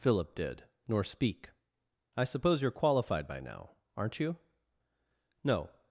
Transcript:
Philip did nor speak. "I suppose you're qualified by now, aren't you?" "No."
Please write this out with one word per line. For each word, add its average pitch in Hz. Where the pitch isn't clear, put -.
Philip 104
did 69
nor 107
speak. -
"I 123
suppose 147
you're 135
qualified 117
by 69
now, 58
aren't 107
you?" 165
"No." 110